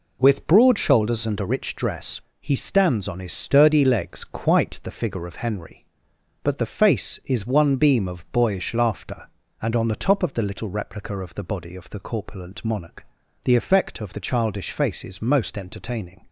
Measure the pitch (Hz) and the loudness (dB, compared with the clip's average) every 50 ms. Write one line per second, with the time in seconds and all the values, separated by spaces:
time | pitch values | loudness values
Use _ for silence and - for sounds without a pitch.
0 | _ _ _ _ 131 139 139 - - - 165 214 247 254 233 - - - 139 113 | _ _ _ _ 4 4 4 4 2 4 6 6 8 6 4 2 4 4 4 4
1 | 107 110 120 110 - 113 107 95 98 92 123 127 - - - - 131 107 87 76 | 4 0 -2 -2 0 -2 -2 -2 -2 -2 -2 -4 -4 -8 -6 -2 -4 -4 -4 -4
2 | - - - - _ _ _ _ - - 139 - - - - 196 196 170 127 107 | -6 -8 -8 -8 _ _ _ _ -2 -2 -2 -2 -2 0 2 2 4 4 2 0
3 | 92 101 87 90 92 85 - - - - - 139 151 156 147 151 139 131 123 98 | -2 -4 -6 -6 -6 -6 -4 -6 -2 4 6 6 6 8 6 4 4 4 2 2
4 | 82 - - - - - - - - 156 175 175 110 - - - - 139 - - | -2 -4 -8 -10 -10 -8 -8 -4 0 2 2 2 2 0 -6 -10 -10 -10 -6 -4
5 | 120 107 - 92 82 87 - - - 117 107 95 80 - - _ _ _ _ _ | -4 -4 -4 -6 -8 -8 -8 -6 -4 -4 -4 -4 -8 -12 -16 _ _ _ _ _
6 | _ _ _ _ _ _ _ _ _ 147 139 - 113 - - - 214 208 135 101 | _ _ _ _ _ _ _ _ _ -2 0 0 -4 -4 2 2 4 4 4 2
7 | - - - - _ - 135 110 95 117 127 147 151 147 139 127 151 147 139 117 | 0 -4 -4 -6 _ -2 -2 -2 0 2 2 4 4 4 2 4 4 4 4 2
8 | 98 92 90 85 - _ - 120 120 113 101 92 - - - 117 120 113 101 - | 0 -2 -6 -8 -12 _ 0 2 2 2 0 -2 -4 -4 0 0 0 0 0 -4
9 | - - 98 - - _ _ _ _ _ _ _ - 113 113 113 113 117 110 - | -10 -12 -12 -12 -14 _ _ _ _ _ _ _ -4 0 0 2 2 0 0 0
10 | - - 202 - - 151 - - 104 98 98 - 113 98 90 104 - - - 107 | 2 2 2 2 0 -2 -2 -2 -2 -2 -4 -6 -6 -4 -4 -4 -6 -4 -10 -10
11 | - - 104 98 92 87 - - 92 - 104 90 87 87 90 92 - - - 95 | -8 -6 -6 -6 -6 -8 -8 -8 -4 -4 -4 -4 -4 -8 -12 -12 -12 -10 -12 -10
12 | - - 120 110 - - - 98 90 90 - - - 110 110 98 82 - _ - | -6 -4 -4 -4 -4 -6 -10 -8 -10 -10 -12 -6 -4 -2 -2 -2 -4 -10 _ -20
13 | - - _ _ _ _ _ _ _ 131 123 117 - - 185 196 - - - - | -20 -20 _ _ _ _ _ _ _ 2 2 2 4 4 2 2 2 -2 -8 -8
14 | 110 98 - 107 - - 131 120 113 110 92 104 - - - - 147 117 - - | -8 -8 -8 -8 -4 -2 0 0 0 0 -2 -4 -8 -8 -2 -2 -2 0 0 -4
15 | - 98 95 - 113 120 143 135 110 - - 104 92 92 - 90 - - 123 113 | -6 -6 -8 -4 0 0 0 0 0 -2 -6 -6 -8 -8 -10 -8 -6 -6 -6 -6
16 | 95 87 85 80 - - | -6 -10 -14 -20 -20 -20